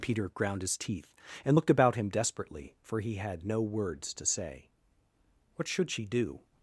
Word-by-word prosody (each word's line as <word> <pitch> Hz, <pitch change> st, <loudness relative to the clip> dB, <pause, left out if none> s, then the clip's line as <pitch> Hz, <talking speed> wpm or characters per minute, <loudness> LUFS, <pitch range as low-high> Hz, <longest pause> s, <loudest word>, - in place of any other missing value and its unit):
Peter 110 Hz, -6 st, -1 dB
ground 100 Hz, -2 st, -2 dB
his 95 Hz, -1 st, +1 dB
teeth, -, -, -7 dB, 0.3 s
and 140 Hz, -, +6 dB
looked 160 Hz, +1 st, +7 dB
about 130 Hz, -6 st, +7 dB
him 105 Hz, -4 st, -1 dB
desperately, -, -, -3 dB
for 110 Hz, -1 st, -4 dB
he 115 Hz, +1 st, -4 dB
had 95 Hz, -3 st, -6 dB
no 110 Hz, +1 st, 0 dB
words 105 Hz, -3 st, -3 dB
to -, -, -11 dB
say. 65 Hz, -, 0 dB, 0.9 s
What -, -, -4 dB
should 185 Hz, -4 st, 0 dB
she 115 Hz, -, -2 dB
do? 105 Hz, -9 st, -2 dB
110 Hz, 180 wpm, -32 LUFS, 100-120 Hz, 0.9 s, looked